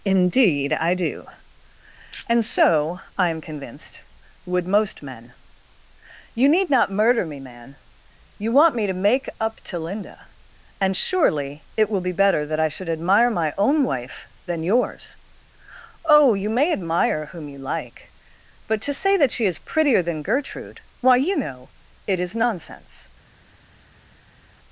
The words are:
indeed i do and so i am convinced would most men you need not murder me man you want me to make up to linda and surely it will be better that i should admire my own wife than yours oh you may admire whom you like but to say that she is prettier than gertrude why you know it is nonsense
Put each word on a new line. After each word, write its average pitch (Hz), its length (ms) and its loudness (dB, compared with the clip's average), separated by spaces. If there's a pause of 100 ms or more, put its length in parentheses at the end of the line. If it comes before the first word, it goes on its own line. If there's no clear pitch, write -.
indeed 180 680 2
i 170 220 0
do 151 320 -4 (960)
and 233 180 2
so 175 560 2 (200)
i 180 100 2
am 160 100 -4
convinced 143 600 -10 (460)
would 180 180 0
most 202 380 0
men 120 280 -12 (1000)
you 254 160 4
need 349 220 2
not 233 200 2
murder 220 320 2
me 151 160 -6
man 123 360 -12 (640)
you 214 120 -2
want 277 240 4
me 220 120 0
to 190 60 -2
make 202 360 0 (100)
up 220 260 -4
to - 120 -4
linda 165 420 -6 (600)
and 190 180 0
surely 156 680 0 (100)
it 214 100 4
will 196 140 -2
be 180 120 -2
better 170 340 2
that 151 120 -2
i 160 100 2
should 170 200 -6
admire 185 400 2
my 170 300 0
own 277 240 2
wife 131 440 -4 (160)
than 170 200 -4
yours 180 540 -2 (880)
oh 294 300 6
you 202 160 -2
may 277 240 2
admire 170 540 0
whom 156 200 -10
you 139 120 -10
like 135 520 -8 (540)
but 220 160 0
to 285 140 0
say 392 220 2
that 294 120 4
she - 160 -2
is 185 140 -2
prettier 285 420 2
than 156 220 -4
gertrude 143 580 -4 (200)
why 247 160 6
you 320 180 0
know 135 340 -4 (380)
it 185 140 0
is 180 160 -4
nonsense - 720 -4 (1600)